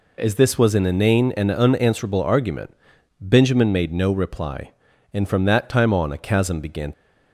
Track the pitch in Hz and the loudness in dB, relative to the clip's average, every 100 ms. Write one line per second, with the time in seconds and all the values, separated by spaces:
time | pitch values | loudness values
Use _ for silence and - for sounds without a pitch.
0 | _ - 110 104 131 - 113 107 92 92 | _ -4 -4 2 0 4 2 2 0 2
1 | 107 113 127 - 101 98 123 131 120 110 | 2 2 0 0 -2 2 2 2 0 -2
2 | 104 98 76 127 110 67 50 _ _ _ | -4 -2 0 -2 -2 -8 -12 _ _ _
3 | _ _ 95 123 131 127 113 95 82 85 | _ _ 2 4 4 2 2 2 0 -2
4 | 95 95 90 - 76 67 - _ _ _ | -2 0 -4 -6 -8 -8 -14 _ _ _
5 | _ 104 101 95 95 110 - 123 117 95 | _ -6 -2 0 2 0 0 0 2 0
6 | 76 78 - 98 92 82 76 78 73 - | -2 -8 -2 -2 0 -4 -8 -8 -10 -12
7 | _ _ _ | _ _ _